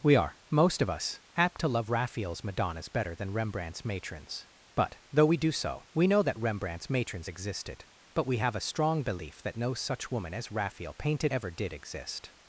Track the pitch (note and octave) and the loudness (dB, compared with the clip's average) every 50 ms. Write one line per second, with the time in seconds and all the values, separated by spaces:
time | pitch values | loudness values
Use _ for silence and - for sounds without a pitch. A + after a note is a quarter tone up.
0 | - D3 C#3+ A#2 D#2+ - - - - - D3+ D3+ E3 F3+ - - C3 G2 D#2+ D2+ | 8 8 8 8 6 2 -4 -12 -4 2 4 6 6 6 4 2 0 0 0 -2
1 | - - - - - - - - F3 F3+ - - - D3 A#2+ A#2+ A2+ G#2 A#2 A#2 | -4 -6 -6 -8 -14 -6 0 0 0 0 0 -2 -2 0 2 0 0 2 0 0
2 | B2+ B2 - B2 G#2 F2 E2 - - G#2 F2+ - G#2 F2+ E2 E2 - - - B2 | 0 -2 -4 -4 -4 -4 -4 -4 -6 -4 0 0 0 0 -2 -6 -10 -4 -4 -2
3 | G#2 E2+ E2+ - G#2 F#2+ G2 A2+ A2+ G#2+ G2+ G2+ F2 E2 - - - A2+ G2+ F#2 | -2 -2 -4 -6 -6 -4 -2 -2 -4 -2 -4 -6 -6 -6 -8 -6 -4 -4 -4 -4
4 | - - - D2+ D2 - - - - - - - - - - - G2+ - - - | -6 -8 -12 -12 -12 -12 -12 -12 -12 -16 -20 -20 -20 -4 0 0 0 0 -2 -16
5 | - - C#3 D3 D3+ D3+ E3+ C#3+ D#3 D#3+ - - - D2+ B2 A#2 - - - D#3 | -16 0 6 6 8 8 6 4 2 0 0 0 -4 -4 -4 -6 -12 -4 2 4
6 | F3 F#3+ G3+ G#3 F#3+ C#3+ - A2 A2+ A2+ G#2 G2 G2+ F2 E2+ E2+ - - C3+ B2+ | 4 6 6 4 4 2 0 0 -2 -2 0 -2 -4 -4 -4 -6 -4 0 0 0
7 | A#2 - - F2 D#2+ - E2+ F2+ F#2+ G#2 F#2 - - - C2+ - - - - - | 0 -2 -4 -8 -8 -8 -10 -6 -6 -6 -6 -6 -8 -10 -12 -12 -16 -20 -20 -20
8 | - - - E3 C3+ C3 B2+ A2 B2 B2 A2 G2+ - - - - D#3 D#3 D#3+ D#3 | -20 -4 -2 -2 0 2 0 2 2 0 0 0 -4 -2 0 2 2 2 2 2
9 | B2+ - G2 E2+ - D2 - - - G2 - A2+ A#2+ B2 B2+ - - - C3+ - | 0 -2 -2 -4 -6 -10 -12 -6 -6 -6 -4 -2 -2 -2 -2 -4 -2 -4 -4 -4
10 | - - B2+ A#2 F2+ D#2+ F2 A2 A#2+ - G#2 G#2+ G2+ G2 - - F2+ D2+ - - | -4 -4 -4 -2 -2 -4 -6 -6 -6 -4 -2 -2 -2 -2 -4 -8 -10 -10 -8 -2
11 | - D3 D3+ C#3+ - D3 B2+ B2+ A2 F2+ E2+ - G#2+ F2 D#2 C#2+ - - - - | 0 0 0 2 0 0 0 0 -4 -4 -4 -4 -4 -4 -4 -8 -12 -10 -10 -10
12 | - - - - - - - - - | -8 -8 -10 -10 -12 -16 -20 -20 -20